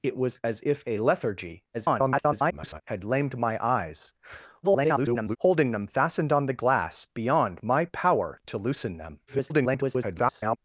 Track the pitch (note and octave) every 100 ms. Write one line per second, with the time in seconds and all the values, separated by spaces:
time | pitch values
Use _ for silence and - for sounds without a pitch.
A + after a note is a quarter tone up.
0 | C3+ B2+ B2+ - A#2 A2+ D3 C#3+ - G#2+
1 | A#2+ F3+ A#2+ G2 F2+ F#2 _ A#2+ A2 A#2+
2 | C3+ C#3+ D3 A2+ D#3 - - D2+ - G#2+
3 | G2+ C3+ C#3+ B2+ A#2 A2 A#2 B2 E2 -
4 | - _ - - - _ F#3+ D#3+ D3+ C#3
5 | C3 A#2+ G#2+ A#2 F#3 E3 C3 A2 G2+ C3+
6 | D#3+ E3+ D#3 D3 C#3 B2+ A#2+ B2+ E2 -
7 | - - A2+ D3+ A2+ E2+ G#2+ C3+ E3+ -
8 | F3+ C3+ E2+ - - A2 A2 C#3 A2 E2
9 | D#2+ D2+ _ C3+ - D3+ B2+ C3 C3+ B2+
10 | A#2 F2 A#2+ - G#2+ A#2